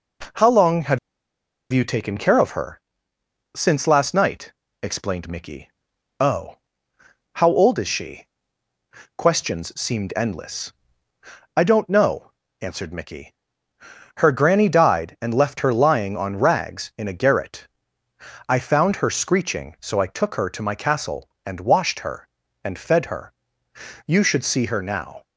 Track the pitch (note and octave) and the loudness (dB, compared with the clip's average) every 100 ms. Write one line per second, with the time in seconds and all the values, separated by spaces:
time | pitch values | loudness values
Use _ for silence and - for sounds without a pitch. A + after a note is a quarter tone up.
0 | _ _ - - A3+ A#3 E3+ E3+ C#3 C3 | _ _ -16 2 6 6 4 2 0 -2
1 | _ _ _ _ _ _ _ B2+ A#2+ A#2 | _ _ _ _ _ _ _ 0 2 -2
2 | G#2 G2+ - B3 - - C2 - _ _ | -4 -2 2 4 2 -2 -8 -12 _ _
3 | _ _ _ _ _ - - D3 - D3 | _ _ _ _ _ -2 0 0 4 2
4 | C#3 F#3+ E3 - - _ _ _ G#2 - | 2 0 0 -2 -18 _ _ _ -8 -6
5 | G2+ F2+ E2+ E2+ - C#2 - _ _ _ | -4 -4 -6 -10 -10 -16 -18 _ _ _
6 | _ _ C#3 F#2+ E2+ - _ _ _ _ | _ _ 0 0 -8 -20 _ _ _ _
7 | _ _ _ - E3+ - G#3 F3 F#2+ - | _ _ _ 2 2 6 4 2 -4 -6
8 | C#2+ D2 _ _ _ _ _ _ _ - | -8 -16 _ _ _ _ _ _ _ -20
9 | - - E3+ D#3+ - E2+ D#2+ - - A#2 | -20 2 2 2 -4 -6 -8 -10 -6 -4
10 | G2 - A2+ E2+ - - - _ _ _ | -4 -2 -4 -4 -10 -12 -12 _ _ _
11 | _ _ - - _ - F3 A3 G#3 G3+ | _ _ -20 -20 _ 0 4 2 4 2
12 | C#3+ - _ _ _ _ F#2 - E2+ E2+ | 2 0 _ _ _ _ -10 -8 -10 -10
13 | D#2 D2+ C#2+ _ _ _ _ _ - - | -12 -14 -16 _ _ _ _ _ -20 -20
14 | - - D#3+ C3 D3 G3+ G#3 E3 D#3 E2+ | -20 2 2 4 4 4 4 4 4 2
15 | E2+ - A#2 A#2+ C#3+ - C3+ A#2 D3 C3+ | -4 -8 -4 0 0 0 0 2 2 2
16 | G2+ F#2+ G2 G2 C#3+ D3+ E2 F2+ - - | -2 -6 -6 0 2 2 -4 -12 -14 -8
17 | G#2 F2+ C3 A2+ - - - _ _ _ | -8 0 2 2 -2 -18 -20 _ _ _
18 | _ _ - - - B2+ - D3 F#3 G3+ | _ _ -20 -18 -2 -2 2 2 2 0
19 | A#2+ - - F#3 - E2+ C#2 - - G2+ | -2 -2 -2 -2 -2 -8 -10 -16 -4 -2
20 | F#2 - G#3 - F#2+ - G#2 G#2 D3 D3+ | -2 -2 -4 -2 -6 -4 -6 -4 -2 -2
21 | - D2 _ _ - F#2 F#2+ E3+ E3+ - | -4 -10 _ _ -12 -8 2 2 2 -6
22 | D#2+ C2 _ _ _ _ G2+ F#2 - E3 | -10 -10 _ _ _ _ -10 -10 2 2
23 | C#3 D2 - _ _ _ _ - - - | 2 -10 -12 _ _ _ _ -20 -20 -16
24 | - F3+ G3+ C#3 - C3+ A2+ A2 F#2 G2+ | 0 2 2 0 -2 -2 -2 -2 -4 -6
25 | C2+ C#2 _ | -8 -18 _